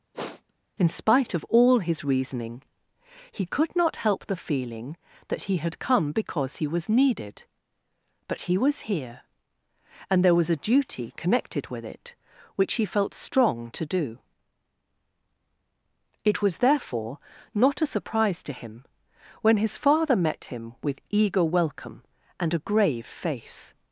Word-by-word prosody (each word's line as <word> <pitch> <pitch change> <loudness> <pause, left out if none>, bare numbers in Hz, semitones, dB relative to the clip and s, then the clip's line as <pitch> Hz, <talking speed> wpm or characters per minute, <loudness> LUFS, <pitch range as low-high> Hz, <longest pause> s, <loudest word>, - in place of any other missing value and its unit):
In 180 -4 +5
spite 225 +7 +2
of 165 - -2
all 245 +1 +6
his 165 -4 -2
reasoning, 130 -3 -2 0.7
he 195 - -3
could 310 - -1
not 345 -7 +1
help 210 -3 +1
the 195 -3 -4
feeling 130 -1 -4 0.3
that - - -4
he 195 -1 0
had 170 0 -4
come 210 - +2
because 145 -9 -2
he 155 - -2
was 170 +4 -2
needed, 230 - +1 0.8
but - - -3
he 180 - +1
was 275 +8 +1
here, 145 - -4 0.9
and 185 -1 +3
there 175 -2 +6
was 170 -1 +3
a 165 -4 0
duty 220 - +1
connected 200 +9 -1
with - - -7
it 485 0 -11 0.4
which 195 - +2
he 215 -5 -1
felt 200 -1 +1
strong 120 - +1
to 160 - -2
do. 150 -8 -3 2.1
It 210 -1 +2
was 200 -5 +1
therefore 145 - +1 0.3
not 265 +8 +3
a 305 - +1
surprise 220 -5 0
to 145 - -4
him 115 -1 -13 0.6
when 220 0 +6
his 220 +1 0
father 295 -2 +4
met 165 -5 -1
him 115 -1 -9
with 140 -2 -3
eager 205 -4 +3
welcome 165 -1 -2 0.3
and 170 -1 0
a 165 - -1
grave 195 - +1
face. - - -4
180 Hz, 145 wpm, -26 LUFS, 145-220 Hz, 2.1 s, all